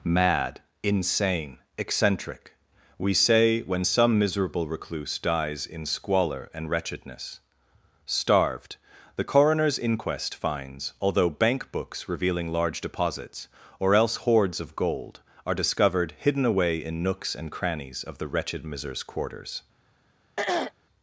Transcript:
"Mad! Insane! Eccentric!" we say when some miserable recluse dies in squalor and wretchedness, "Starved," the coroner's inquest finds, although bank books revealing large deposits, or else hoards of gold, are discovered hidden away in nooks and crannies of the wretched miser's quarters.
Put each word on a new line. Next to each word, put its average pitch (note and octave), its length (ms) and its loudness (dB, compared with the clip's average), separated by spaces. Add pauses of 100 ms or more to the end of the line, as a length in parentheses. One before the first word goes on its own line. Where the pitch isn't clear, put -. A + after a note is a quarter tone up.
"Mad! E2 580 2 (200)
Insane! F#2 760 -2 (180)
Eccentric!" - 800 -2 (400)
we G2 160 0
say A2+ 480 4
when F2+ 240 -2
some A#2 340 4
miserable F#2 520 2
recluse D#2 500 -6
dies D#2 480 -2
in E2 180 -10
squalor D#2+ 720 0
and D#2+ 160 -6
wretchedness, - 720 -6 (680)
"Starved," E2 680 2 (400)
the - 80 -2
coroner's D3+ 520 4
inquest A2 600 -4
finds, C#2 640 -6
although F#2+ 300 4
bank A#2 420 0
books - 340 -6
revealing F2 460 -2
large E2+ 280 0
deposits, - 680 -4 (320)
or F#2+ 120 4
else A2 300 4
hoards G#2+ 380 4
of D2+ 160 -8
gold, C#2+ 420 -2 (260)
are F#2 100 -2
discovered F2+ 640 2
hidden C#3 280 0
away F2 360 2
in E2 220 -4
nooks - 320 -4
and D#2+ 160 -8
crannies D2+ 540 -6
of D2+ 160 -12
the D#2+ 80 -4
wretched D#2 360 -4
miser's C#2+ 400 -8
quarters. - 600 -8 (1400)